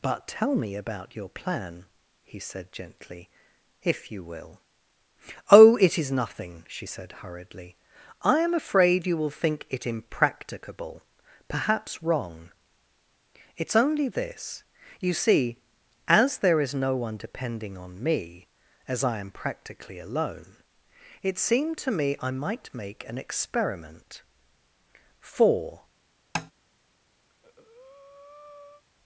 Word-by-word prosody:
"But - - -4
tell 280 - -1
me 105 -6 -3
about 105 -2 -9
your 100 -4 -9
plan," 95 - -7 0.4
he - - -15
said - - -10
gently, 90 +1 -14 0.5
"if - - -2
you 100 -4 -9
will." 85 -1 -14 0.9
"Oh! 220 +3 +14
it 185 -3 +4
is 145 -4 -2
nothing," 95 -9 -5
she - - -10
said - - -12
hurriedly. 90 0 -14 0.5
"I 295 +5 +4
am 340 +1 +1
afraid 185 - +3
you 175 -2 0
will 155 -1 -1
think 155 0 -3
it 130 - -6
impracticable 120 - -3 0.5
perhaps 215 -5 -2
wrong. 90 - -3 1.1
It's - - -3
only 290 +4 +3
this: - - -7 0.4
you 180 -2 -1
see, 130 - +2 0.5
as 265 +6 +5
there 170 -5 +4
is 140 0 -3
no 135 -1 -1
one 115 -3 -5
depending 110 -5 -8
on 90 +2 -14
me 90 - -3 0.4
as 130 +1 -2
I 120 -4 0
am 100 -1 -10
practically - - -10
alone - - -7 0.6
it 190 -1 -3
seemed 275 +11 +1
to 260 - -2
me 145 -7 -1
I 130 0 -3
might 150 - -6
make 105 -3 -11
an 115 +3 -9
experiment. - - -5 1.0
Four - - +1
135 Hz, 120 wpm, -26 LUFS, -, 1.1 s, Oh